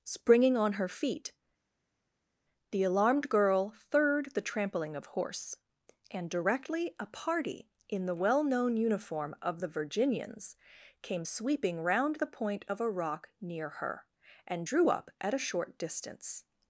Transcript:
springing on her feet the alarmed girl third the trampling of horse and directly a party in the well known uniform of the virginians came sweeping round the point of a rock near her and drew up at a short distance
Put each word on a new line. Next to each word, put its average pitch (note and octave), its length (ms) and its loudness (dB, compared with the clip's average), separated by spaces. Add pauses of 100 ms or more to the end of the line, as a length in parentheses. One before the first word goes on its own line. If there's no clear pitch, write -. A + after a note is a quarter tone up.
springing B3 540 6
on G#3+ 160 2
her G3 140 -2
feet - 440 -4 (1400)
the F#3+ 120 2
alarmed A3 460 4
girl G3 400 4
third C#4+ 640 0
the - 80 0
trampling E3+ 540 -4
of C#3+ 100 -8
horse - 500 -4 (540)
and F3 200 -6
directly C4 720 0
a - 60 -6
party - 640 -4 (200)
in F#3+ 180 -4
the F3+ 100 -2
well A#3 280 4
known B3 320 2
uniform F#3+ 680 -2
of E3+ 200 -2
the F3 80 -4
virginians E3 880 -2 (460)
came E3+ 240 -4
sweeping G3+ 580 -2
round A#3+ 360 0
the D4+ 80 0
point G#3 420 -6
of G3+ 140 -4
a A#3 80 0
rock E3 400 -4 (100)
near E3 300 -8
her - 360 -8 (400)
and E3+ 220 -6
drew C#4+ 240 4
up - 220 -2 (100)
at G3+ 120 0
a C4+ 60 -2
short - 380 -4
distance - 680 -6 (240)